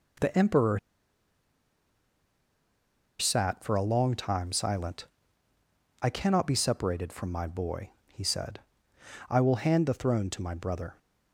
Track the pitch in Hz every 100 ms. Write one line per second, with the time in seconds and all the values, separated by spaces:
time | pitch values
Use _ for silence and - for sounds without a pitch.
0 | _ - 143 180 208 151 113 104 _ _
1 | _ _ _ _ _ _ _ _ _ _
2 | _ _ _ _ _ _ _ _ _ _
3 | _ - - 123 92 - - 101 101 117
4 | 127 117 - 95 87 - 110 98 85 -
5 | - _ _ _ _ _ _ _ _ _
6 | 123 - 196 185 - 131 - 117 98 87
7 | 87 - 92 87 85 87 85 85 92 _
8 | _ - 98 - - - _ _ _ _
9 | - - - 127 127 123 160 165 147 123
10 | 135 117 95 - 87 87 92 87 85 -
11 | _ _ _